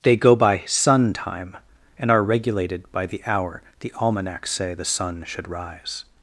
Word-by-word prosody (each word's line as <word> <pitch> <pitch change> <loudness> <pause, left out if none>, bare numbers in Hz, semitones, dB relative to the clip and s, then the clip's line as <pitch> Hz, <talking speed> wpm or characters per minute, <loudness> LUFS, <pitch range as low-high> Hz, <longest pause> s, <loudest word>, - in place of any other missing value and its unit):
They 120 - +7
go 120 +2 +7
by 105 -5 +3
"sun 130 -7 +4
time" 90 +1 -9 0.4
and 115 - -3
are 110 -2 +6
regulated 100 -5 -2
by 95 - -3
the 95 - -9
hour 95 -6 -3 0.2
the - - -8
almanacs 100 -6 -2
say 90 -2 -3
the 90 +1 -10
sun 85 -2 -2
should - - -9
rise. 85 -1 -9
95 Hz, 175 wpm, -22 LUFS, 90-115 Hz, 0.4 s, They